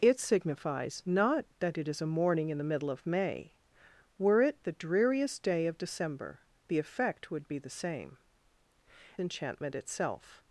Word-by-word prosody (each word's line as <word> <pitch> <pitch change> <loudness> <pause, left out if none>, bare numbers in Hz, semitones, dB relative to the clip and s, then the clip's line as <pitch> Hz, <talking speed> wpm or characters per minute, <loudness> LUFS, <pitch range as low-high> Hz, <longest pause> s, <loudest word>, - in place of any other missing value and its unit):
It 245 +4 +8
signifies 160 - 0
not 205 +10 +4
that 175 -2 -1
it 155 -1 -3
is 150 0 -3
a 160 - -1
morning 160 0 +2
in 150 -2 -3
the 145 - -3
middle 145 -1 -1
of 135 0 -6
May: 180 +3 -1 0.6
were 205 +3 +7
it 285 +3 +3
the 175 - -2
dreariest 230 - +2
day 170 -4 +2
of 165 -1 -3
December, 165 -5 -5 0.3
the 165 -3 +2
effect 220 +9 -2
would 150 -2 -6
be 145 -1 -4
the 130 -1 -14
same; 160 0 -6 1.0
enchantment 145 -5 -4
itself. - - -4
170 Hz, 160 wpm, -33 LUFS, 150-195 Hz, 1.0 s, It